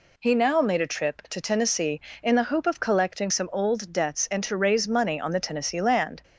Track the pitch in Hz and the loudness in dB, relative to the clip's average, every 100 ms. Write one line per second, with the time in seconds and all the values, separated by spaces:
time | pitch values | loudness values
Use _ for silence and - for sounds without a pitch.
0 | _ _ 240 240 247 311 247 175 165 - | _ _ 2 4 4 4 2 2 -2 -2
1 | 151 - - 185 - 214 226 - 156 151 | -4 -4 -10 -10 -2 0 2 0 -2 -4
2 | - - 233 240 233 311 349 - - 190 | -10 -4 2 2 2 0 0 -2 0 2
3 | 185 - 196 - 185 196 208 226 190 175 | 2 -2 -2 -2 -2 -2 0 -2 -2 -2
4 | 151 147 - 196 196 196 196 220 202 226 | -2 -2 -4 -4 -2 0 2 2 2 0
5 | 208 156 156 180 - 151 143 170 214 240 | 0 -2 -2 -4 -4 -6 -4 -2 2 2
6 | 160 - - | 0 -8 -20